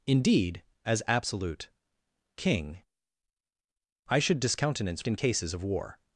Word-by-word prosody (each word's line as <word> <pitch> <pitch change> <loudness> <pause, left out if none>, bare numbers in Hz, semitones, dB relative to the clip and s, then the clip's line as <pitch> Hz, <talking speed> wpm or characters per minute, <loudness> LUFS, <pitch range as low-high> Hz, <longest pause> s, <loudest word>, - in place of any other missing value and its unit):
Indeed, 115 -10 +4 0.2
as 110 -1 +1
absolute 105 -8 -1 0.7
king, 75 +4 -1 1.3
I - - +3
should 150 +2 +3
discountenance 120 - 0
in 110 - +1
cases 105 - 0
of 90 - -7
war. 100 -1 -5
110 Hz, 105 wpm, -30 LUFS, 90-130 Hz, 1.3 s, Indeed